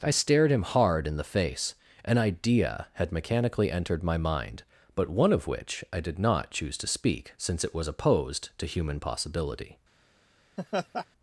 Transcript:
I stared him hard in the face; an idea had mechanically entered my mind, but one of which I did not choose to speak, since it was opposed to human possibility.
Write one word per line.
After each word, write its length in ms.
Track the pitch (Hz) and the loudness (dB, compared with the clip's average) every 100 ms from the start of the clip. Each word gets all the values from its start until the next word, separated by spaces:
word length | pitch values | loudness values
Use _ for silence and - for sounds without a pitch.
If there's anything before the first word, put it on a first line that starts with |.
I 60 | 151 | 2
stared 420 | 143 - 147 156 | 0 4 4 6
him 120 | 131 | 4
hard 440 | 90 127 104 80 73 | 2 4 4 4 0
in 120 | 76 | -4
the 140 | - | -2
face; 420 | 101 78 - - - _ - - | 0 0 -2 -8 -10 _ -14 0
an 100 | 120 | 2
idea 720 | 110 85 117 120 71 52 - | 2 0 2 4 2 -2 -10
had 180 | - 82 | -4 -2
mechanically 580 | 82 - 117 120 - 104 | -2 0 0 0 2 2
entered 320 | 87 85 85 | 0 -2 0
my 140 | 85 82 | 0 0
mind, 460 | 80 78 55 - - _ _ - | 0 0 -4 -12 -18 _ _ -2
but 140 | - | 0
one 240 | 98 185 | 4 4
of 120 | 160 76 | 4 0
which 380 | 62 - - - | -6 -6 -12 -6
I 80 | 90 | -6
did 180 | 80 80 | -4 0
not 340 | 110 85 - | 2 2 0
choose 260 | - 76 - | -6 -6 -6
to 80 | - | -6
speak, 480 | - 117 69 - - | -2 0 -2 -8 -8
since 280 | - 85 | -4 -2
it 100 | - | -2
was 140 | 82 76 | -4 -6
opposed 600 | - 156 98 65 71 - - | 0 2 2 2 -8 -12 -10
to 80 | 82 | -6
human 320 | 90 78 71 | -2 -2 -4
possibility. 800 | - 58 73 85 73 62 - - _ _ _ _ _ _ _ - - 190 - 226 - _ | -6 -6 -6 -4 -4 -6 -12 -16 _ _ _ _ _ _ _ -14 -4 -4 -4 -10 -10 _